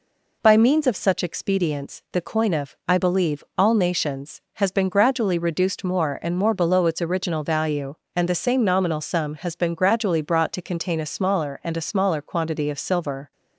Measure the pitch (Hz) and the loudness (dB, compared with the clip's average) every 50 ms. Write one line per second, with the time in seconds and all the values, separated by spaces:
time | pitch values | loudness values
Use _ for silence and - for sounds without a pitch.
0 | _ _ _ _ _ _ _ _ - 220 214 220 226 254 294 311 294 262 208 - | _ _ _ _ _ _ _ _ 4 6 6 8 6 6 4 4 2 0 -2 0
1 | - 196 180 - - 165 - - - - 196 185 175 156 147 143 139 - - - | 0 -2 0 0 -4 -6 -6 -6 -2 0 0 0 0 0 -2 -4 -6 -10 -14 -20
2 | _ _ - - - - - 220 226 214 180 151 143 - - _ _ - 180 180 | _ _ -6 -6 -6 -2 -2 0 0 2 0 -2 -4 -6 -12 _ _ 0 0 2
3 | 175 180 180 190 180 156 147 143 - _ _ - 196 220 233 214 185 175 180 - | 2 2 2 2 0 0 -2 -4 -8 _ _ 2 2 4 4 4 2 2 0 -2
4 | - 151 135 135 143 - - - _ _ _ - 208 185 _ 196 190 185 - 202 | -4 -4 -4 -6 -10 -12 -16 -20 _ _ _ -2 -2 0 _ 0 0 2 4 4
5 | 214 262 254 - 226 196 180 170 170 170 156 - 185 190 - - - 180 185 185 | 4 4 2 0 0 0 0 0 0 -2 0 0 0 0 -2 -4 -4 -2 0 0
6 | 160 147 139 - - 170 175 180 196 220 214 185 175 170 185 185 175 165 160 - | 0 0 -2 -4 -4 -2 0 2 2 0 2 2 2 2 4 4 2 2 0 0
7 | 175 160 180 185 - 180 165 156 147 165 160 156 160 156 151 143 139 135 139 _ | -4 -2 -2 -4 -2 -2 -4 -4 -2 -2 -2 0 0 0 -2 -2 -4 -6 -10 _
8 | _ _ _ 175 175 170 180 170 - - 254 262 226 196 180 190 190 170 160 151 | _ _ _ -2 0 0 -2 -2 0 0 0 2 2 2 2 2 2 0 -2 -2
9 | - - - 170 156 147 156 - - 175 - _ 175 170 170 - 185 190 220 220 | -4 -2 -2 -2 -2 -2 -6 -6 -6 -8 -4 _ -2 -2 0 0 2 2 2 2
10 | - 196 170 160 151 - 170 165 160 - - 185 - - 180 165 - 190 170 160 | 0 0 0 0 0 0 0 0 0 0 -4 -10 -8 -6 -6 -6 -4 -4 -4 -4
11 | 156 - - - 190 190 202 180 151 143 139 - - 175 160 165 156 - - 196 | -4 -6 -4 -4 -2 0 0 0 -2 -4 -8 -8 -6 -6 -6 -4 -6 -4 -2 0
12 | 196 196 165 151 - - - 170 160 160 160 151 147 147 147 - - - 190 175 | 0 0 0 -2 -4 -4 -4 -4 -2 -2 -2 -2 -2 -2 -2 -6 -4 -2 -2 -2
13 | 156 147 135 135 131 _ _ _ _ _ _ | -2 -4 -6 -6 -10 _ _ _ _ _ _